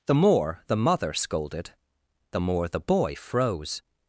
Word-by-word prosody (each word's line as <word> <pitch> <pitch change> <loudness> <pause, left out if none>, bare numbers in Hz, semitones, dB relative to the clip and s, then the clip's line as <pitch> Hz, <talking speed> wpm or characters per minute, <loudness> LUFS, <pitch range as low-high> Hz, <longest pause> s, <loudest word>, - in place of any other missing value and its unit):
The 145 - +5
more 155 - +4
the 110 - +1
mother 110 - +1
scolded 75 -2 -3 0.6
the - - -2
more 90 -1 0
the - - -4
boy 185 -1 +1
froze. 115 - -2
110 Hz, 145 wpm, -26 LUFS, 85-145 Hz, 0.6 s, The